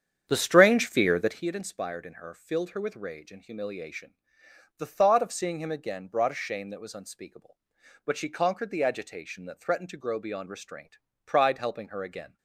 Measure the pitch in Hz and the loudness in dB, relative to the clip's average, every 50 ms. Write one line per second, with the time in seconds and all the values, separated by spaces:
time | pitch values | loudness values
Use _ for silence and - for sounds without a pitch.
0 | _ _ _ _ _ _ 143 - - - - 175 190 214 233 233 - - - 131 | _ _ _ _ _ _ 0 0 2 8 10 10 10 10 8 2 2 2 2 4
1 | 101 90 87 87 90 90 - - 170 170 165 202 - - - - 98 87 85 85 | 6 6 4 4 2 0 -2 -2 -6 -6 -6 -6 -10 -10 -8 -8 -6 -6 -6 -10
2 | 85 90 80 - 85 85 85 - _ - 160 165 180 175 - 202 202 214 208 113 | -12 -14 -16 -14 -16 -16 -16 -16 _ -4 -4 -4 -4 -4 -8 -8 -8 -8 -8 -8
3 | 101 90 80 76 76 - 98 95 - - 113 107 104 104 101 92 80 78 - - | -10 -10 -10 -12 -16 -18 -20 -20 -16 -14 -10 -8 -8 -6 -6 -8 -10 -10 -12 -14
4 | - - _ _ _ _ _ _ _ - - - _ _ _ _ 151 - - - | -16 -16 _ _ _ _ _ _ _ -20 -20 -20 _ _ _ _ -12 -12 2 4
5 | 196 196 214 233 233 202 - - 185 175 170 156 160 160 160 143 - 117 98 92 | 6 6 6 6 2 0 -4 -4 -4 -4 -4 -4 -6 -6 -6 -6 -6 -8 -8 -8
6 | 95 92 107 113 117 131 143 - - - 110 101 101 101 101 87 107 110 - 104 | -10 -4 0 2 2 2 0 -4 -6 -6 -6 -6 -6 -10 -12 -12 -12 -14 -14 -14
7 | 95 - - _ 98 90 _ 87 _ - _ _ _ _ _ _ _ - - _ | -14 -16 -16 _ -16 -18 _ -20 _ -20 _ _ _ _ _ _ _ -20 -20 _
8 | _ 147 143 - - 147 151 - 175 180 190 - 233 202 196 165 139 127 117 - | _ -6 -4 -4 -6 -8 -2 0 0 0 0 -2 -8 -6 -2 0 0 0 0 -2
9 | 104 - - 90 78 - - 95 90 90 80 _ - - 175 - 185 180 - 143 | -10 -10 -12 -12 -12 -12 -14 -12 -12 -14 -14 _ -2 -2 -2 -2 -2 -12 -14 -8
10 | 127 120 113 113 104 110 104 95 95 90 101 - - - 85 73 71 _ - _ | -4 -4 -4 -4 -4 -6 -6 -6 -8 -10 -12 -14 -14 -16 -16 -16 -16 _ -20 _
11 | _ _ _ _ _ - - 147 135 135 131 - 123 120 107 - 107 90 104 101 | _ _ _ _ _ 2 4 6 6 6 4 0 -4 -4 -4 -4 -12 -10 -8 -8
12 | 95 92 90 90 76 67 _ _ | -8 -8 -10 -12 -12 -12 _ _